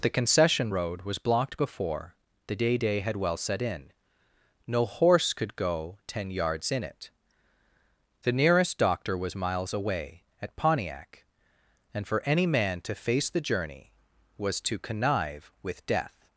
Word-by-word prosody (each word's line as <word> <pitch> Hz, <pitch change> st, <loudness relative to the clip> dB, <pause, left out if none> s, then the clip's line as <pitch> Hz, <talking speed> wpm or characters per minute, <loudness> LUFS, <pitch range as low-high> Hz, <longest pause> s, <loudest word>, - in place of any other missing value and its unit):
The 120 Hz, -, +3 dB
concession 130 Hz, -1 st, +5 dB
road 90 Hz, -1 st, -3 dB
was 100 Hz, +1 st, -4 dB
blocked 120 Hz, +3 st, +1 dB
before -, -, -4 dB, 0.3 s
the 105 Hz, -, -3 dB
day 120 Hz, +2 st, +2 dB
day 110 Hz, -4 st, 0 dB
had 110 Hz, +1 st, -3 dB
well 90 Hz, -4 st, -1 dB
set 100 Hz, +6 st, -3 dB
in; 90 Hz, -, -5 dB, 0.8 s
no 120 Hz, 0 st, +2 dB
horse 170 Hz, +3 st, +5 dB
could 110 Hz, -2 st, -6 dB
go 85 Hz, +1 st, -3 dB
ten 105 Hz, -5 st, -6 dB
yards 80 Hz, -4 st, -1 dB
in -, -, -1 dB
it. -, -, -12 dB, 1.1 s
The 125 Hz, -, +2 dB
nearest 170 Hz, +7 st, +5 dB
doctor 95 Hz, -3 st, +1 dB
was 90 Hz, 0 st, -4 dB
miles 90 Hz, -1 st, -3 dB
away 95 Hz, -5 st, -4 dB, 0.2 s
at -, -, -10 dB
Pontiac, 140 Hz, -, -1 dB, 0.7 s
and 105 Hz, -1 st, -5 dB
for 110 Hz, +2 st, -1 dB
any 160 Hz, +6 st, +4 dB
man 105 Hz, -, +1 dB
to -, -, -5 dB
face 130 Hz, +4 st, 0 dB
the 175 Hz, -, -1 dB
journey 90 Hz, -, -4 dB, 0.5 s
was -, -, -1 dB
to -, -, 0 dB
connive 85 Hz, -, -2 dB
with -, -, -8 dB
death. -, -, -1 dB
105 Hz, 155 wpm, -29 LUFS, 90-125 Hz, 1.1 s, concession